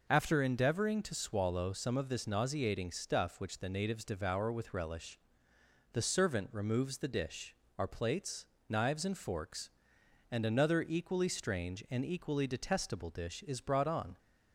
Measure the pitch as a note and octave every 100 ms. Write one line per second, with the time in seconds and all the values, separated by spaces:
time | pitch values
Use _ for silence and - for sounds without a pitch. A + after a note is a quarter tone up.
0 | _ D3 - D3+ C3 B2 B2+ E3+ G#3+ G#3+
1 | - E3 - G#2+ F#2 F2+ F#2 F#2+ B2+ B2+
2 | C3 B2 G#2+ G2+ B2+ D3+ A#2 F#2+ F2+ -
3 | - C3+ F2 - F#2+ - F#2 F#2+ G#2+ A2
4 | - G2 F#2+ F#2+ A2 A#2 A2 F#2+ D#2+ E2
5 | - - _ _ _ _ - _ _ A#2+
6 | - - F#3 A#2 F#2+ G#2+ G#2 A2+ C3+ C3+
7 | C#3+ A2 D#2 - - _ _ - F#2+ -
8 | A#2 E3+ - - - _ _ G#2+ A#2+ D#3
9 | F#3+ F#3+ - E2+ D#2 - - _ _ _
10 | _ - _ A#2+ A2 A#2 D#3 E3 D3 E3
11 | - F#3 F3+ - - F#2 F2 F#2+ - B2
12 | C3+ F3+ - C#3+ C3+ B2 - F#3+ - F#2
13 | E2+ E2+ E2+ - F3 B2+ - C#3 C#3+ D#3+
14 | F#2 F2 _ _ _